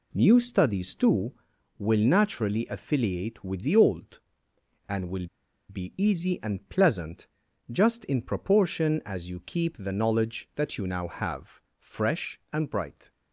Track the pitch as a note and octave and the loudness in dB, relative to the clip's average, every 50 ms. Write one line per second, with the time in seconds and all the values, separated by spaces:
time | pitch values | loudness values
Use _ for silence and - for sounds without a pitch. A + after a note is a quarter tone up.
0 | _ _ - G2 A2+ F3+ A#3 B3 A#3+ - - G#3 D#3+ A#2 G#2 F#2+ F2+ - - _ | _ _ 0 4 6 6 6 6 4 2 2 2 2 4 2 -2 -4 -6 -2 _
1 | B3 A#3+ D3+ G2 G2 C3 - _ _ _ _ _ _ _ _ _ G2 G#2+ A2 G#2+ | 2 2 4 2 0 -6 -8 _ _ _ _ _ _ _ _ _ 0 2 2 4
2 | G#2+ B2 E3 G3+ G#3+ G3+ - - A2+ G2+ G#2 A2 A#2 - G#2 F#2+ - - D3+ C#3 | 4 4 4 4 2 0 0 -2 -2 -2 0 -2 -4 -4 -8 -10 -4 -2 0 0
3 | A#2 G2 F2+ F2 F#2+ A2 - - - F#2 G2 F#2 G2 C#3 F#3 A3+ G3+ C3 F2+ E2 | 0 0 -2 -2 -6 -6 -8 -8 -6 -6 -6 -4 -2 2 6 6 6 6 4 -2
4 | - _ - - _ _ _ _ _ _ _ _ _ _ _ _ _ - G2+ G2 | -10 _ -20 -20 _ _ _ _ _ _ _ _ _ _ _ _ _ -6 -4 -4
5 | F#2 F2 F#2 F#2 F2+ E2+ _ _ _ _ _ _ _ - G2 G2+ F2+ - _ - | -4 -4 -4 -6 -6 -8 _ _ _ _ _ _ _ -12 -8 -8 -8 -8 _ 0
6 | G3 G#3+ G3+ E3 E3+ F#3 F3+ - - G#2+ G2+ F#2 _ _ - - F#3+ E3 G#2+ F#2+ | 0 2 2 0 0 -2 -2 -2 -2 -4 -4 -6 _ _ 2 4 4 4 4 0
7 | E2 D#2+ E2+ - - _ _ _ _ _ _ _ _ - - D#3 G3+ A#3 A3+ - | -6 -8 -10 -14 -18 _ _ _ _ _ _ _ _ -6 0 2 2 2 0 -2
8 | - - C#3+ B2 - - G#2 F#2 _ - F#3+ G#3+ F#3+ E3 - - D#3+ D#3 D#3 D#3 | -6 -2 -2 -2 -2 -4 -6 -6 _ 2 2 2 2 0 -2 -2 0 0 0 -2
9 | - A2 G2 F2+ F2 F2+ F2+ F2 _ - - E3+ E3+ E3 - - F#2+ G2 F#2+ G2+ | -4 -6 -8 -8 -6 -6 -10 -10 _ -6 -4 -2 -2 -2 -4 -6 -6 -4 -2 0
10 | A2 A2+ A2 A2 A2+ A2+ - - - _ _ - D3+ - - - G2 F2+ F#2 F2+ | 0 2 2 0 0 -2 -4 -14 -16 _ _ -6 -6 -6 -4 -6 -4 -4 -4 -4
11 | F2 F2 - - A2+ F2 D2+ C#2 E2+ - - _ _ _ _ _ _ - - - | -6 -6 -6 -6 -6 -6 -6 -8 -12 -18 -20 _ _ _ _ _ _ -20 -6 -2
12 | A2 A2 D#3 - - - - _ _ _ - D#3 D#3+ - - G2+ D#2+ C#2+ - _ | -2 -2 0 -2 -6 -10 -12 _ _ _ -4 -4 -4 -2 -2 -4 -4 -6 -10 _
13 | - - _ _ _ _ | -20 -20 _ _ _ _